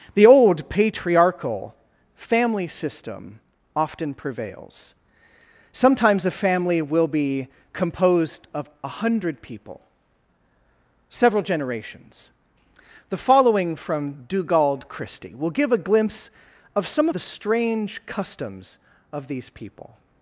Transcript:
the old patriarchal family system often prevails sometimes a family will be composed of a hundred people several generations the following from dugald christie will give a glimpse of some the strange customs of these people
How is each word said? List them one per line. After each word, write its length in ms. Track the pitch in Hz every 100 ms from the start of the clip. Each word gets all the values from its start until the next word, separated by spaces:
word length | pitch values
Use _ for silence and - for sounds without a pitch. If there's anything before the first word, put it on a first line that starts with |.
| -
the 120 | -
old 420 | 214 269 226 147 -
patriarchal 1040 | 190 214 - 180 170 175 175 127 104 107 _ _ _ _
family 520 | _ - 233 240 214 170
system 720 | - 151 - - 101 98 107 _ _ _
often 380 | 151 156 - 156
prevails 840 | 135 143 120 107 - - - - _ _ _ _ _ _ _ _
sometimes 540 | - 254 269 220 196
a 60 | 175
family 500 | - 196 180 180 170
will 260 | 147 160 160
be 400 | 151 143 135 131 _ _
composed 760 | - 175 - 185 175 160 - _
of 160 | 147 143 _
a 60 | 143
hundred 520 | - 226 226 175 139
people 400 | - 110 104 80 _ _ _ _ _ _ _ _ _ _ _ _ _
several 300 | - 240 208
generations 880 | 185 165 131 117 - - - - - _ _ _ _ _ _ - _
the 80 | 185
following 580 | - 269 254 208 175
from 480 | 156 - 151 143 143 123
dugald 580 | 190 165 165 143 135 -
christie 480 | - 104 - 92
will 140 | 110 160
give 240 | 160 285
a 40 | 226
glimpse 520 | 160 220 220 - - _ _ _ _
of 140 | 202 185
some 220 | - 320
the 80 | 185
strange 840 | - - 208 233 233 226 202 -
customs 720 | - - 190 - 117 95 92 - _ _ _
of 160 | 147 135
these 220 | 131 -
people 480 | - 104 - - 113 _ _